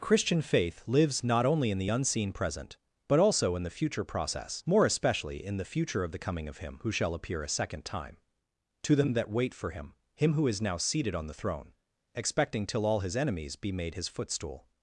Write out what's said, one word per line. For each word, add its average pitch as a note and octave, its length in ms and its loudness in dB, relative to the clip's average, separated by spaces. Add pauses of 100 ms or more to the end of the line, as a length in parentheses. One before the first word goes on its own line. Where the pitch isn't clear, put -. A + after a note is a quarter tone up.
Christian G3+ 400 2
faith F#2 460 0
lives C3+ 360 4
not A#2+ 220 4
only C#3 240 2
in G2 80 0
the F#2+ 140 0
unseen A2 420 0
present D#2 460 -4 (280)
but C#3+ 140 6
also E3+ 340 4
in F2 100 -2
the E2+ 60 -2
future; - 340 -2
process - 640 -6
more F3+ 200 6
especially G2+ 580 0
in G2+ 140 -4
the F#2 60 -2
future C3+ 400 -2
of E2+ 80 -6
the F2 60 -8
coming E2 280 -4
of D2 120 -12
Him C#2+ 240 -10
who A2 100 -2
shall E2+ 220 0
appear D#2+ 280 -4
a D2 60 -6
second - 360 -4
time C#2+ 320 -8 (680)
to D3 120 4
them C#3 200 2
that A2+ 140 0
wait A#2+ 240 -2
for F2+ 180 -6
Him, C#2+ 240 -12 (200)
Him D3+ 200 2
who D3+ 120 2
is G#2 140 0
now F#2+ 160 0
seated A2 400 -2
on D#2 100 -4
the D#2+ 60 -8
throne, E2 400 -6 (420)
expecting A#2 500 0
till G#2+ 220 0
all G#2+ 140 4
His F#2+ 160 -2
enemies F2 400 -2
be G2+ 160 -4
made E2+ 220 -4
His F2 120 -6
footstool. - 640 -8 (140)